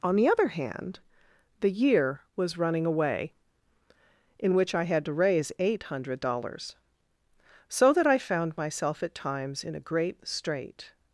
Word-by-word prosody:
On 180 +1 +2
the 220 +6 +6
other 440 +3 +5
hand, - - -7 0.6
the 200 - +3
year 190 - +3
was 180 -2 -2
running 165 -1 0
away, 160 -2 0 1.1
in 190 -4 +2
which 185 0 +3
I 170 -2 +1
had 160 -4 0
to 155 - -4
raise 170 -3 +2
eight 200 +2 0
hundred 130 -2 -7
dollars. 120 -2 -5 0.9
So 260 +2 +7
that 340 -2 +4
I 270 -2 +7
found 165 -9 -3
myself 155 0 -3
at 170 0 -5
times 135 0 -5
in 165 - -8
a - - -12
great 165 +3 -2
strait. - - -6
165 Hz, 155 wpm, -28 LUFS, 150-190 Hz, 1.1 s, So